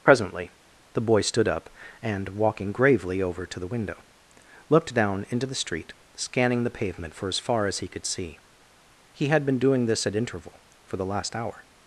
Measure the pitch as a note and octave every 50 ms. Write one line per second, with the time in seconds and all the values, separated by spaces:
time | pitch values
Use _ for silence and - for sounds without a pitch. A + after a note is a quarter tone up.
0 | _ - C#3 A2+ G#2 F#2 F2+ F2 F2+ - - _ _ - - _ _ _ _ B2+
1 | A2+ A2 A2+ G2+ G2 - - A#2+ G#2+ F#2+ D#2+ E2 - - - - - - - -
2 | - A2+ G#2 F#2+ G2 F#2+ F#2+ G#2 G#2+ G#2+ G#2+ - G2 G2+ G2 A2 B2+ C#3 C3+ G2
3 | - F2+ F#2 F#2+ F#2+ F2+ E2+ F2+ F2+ - - F#2 F2+ F2+ A#2+ A#2+ G#2+ F2 E2+ -
4 | - _ _ _ _ _ - - - - - - - _ D3 D#3+ - - A#2+ A#2+
5 | G#2+ G2+ F#2+ G2 G#2 - B2 A#2+ C3+ C3 C3+ - - - F2 D#2 - - - -
6 | - - - - - - - C3 B2 B2 B2 A#2+ A#2+ A#2+ - - A#2 F#2+ F2 -
7 | E2+ D#2 - - G2+ F#2+ F2 - - - A#2+ A2+ G#2 G2 F#2 - G2+ F#2 - G2
8 | - - - - F#2 E2 D#2 - - - - _ - _ _ _ _ _ _ _
9 | _ _ - - D3+ C#3 D#3+ D3+ C#3+ C#3 C3+ B2 B2+ C3+ C3+ B2+ A#2+ A2+ A2 -
10 | - G#2 F#2+ G#2+ A#2+ - - F2 - - - - - - - _ _ - - F#2
11 | F#2+ F#2+ G2+ G2+ F2+ - - A2+ A#2 A2 - - - _ - _ _